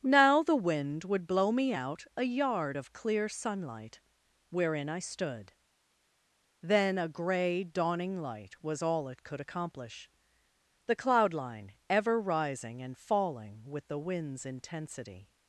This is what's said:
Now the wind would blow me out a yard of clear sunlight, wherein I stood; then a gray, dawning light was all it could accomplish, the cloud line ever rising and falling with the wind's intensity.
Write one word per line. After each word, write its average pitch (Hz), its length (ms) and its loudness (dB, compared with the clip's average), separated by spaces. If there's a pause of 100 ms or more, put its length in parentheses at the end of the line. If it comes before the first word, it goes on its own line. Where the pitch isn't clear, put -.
Now 277 380 8
the 320 140 4
wind 160 480 0
would 185 240 0
blow 190 240 4
me 254 240 2
out 135 300 -4 (120)
a 247 60 0
yard 240 540 0
of - 160 -10
clear 214 340 -2
sunlight, 147 720 -8 (500)
wherein 160 380 0
I 165 120 -4
stood; 123 520 -6 (1080)
then 196 380 4
a 165 100 0
gray, 180 560 0
dawning 175 560 -2
light 110 420 -10
was 156 200 -4
all 160 260 0
it 127 140 -12
could 143 180 -8
accomplish, 160 720 -8 (760)
the 233 100 2
cloud 226 380 4
line 117 400 -6 (160)
ever 214 300 4
rising 143 640 0
and 127 160 -8
falling 120 680 -2
with 143 200 -8
the 147 120 -4
wind's 156 460 -6
intensity. 127 840 -10 (180)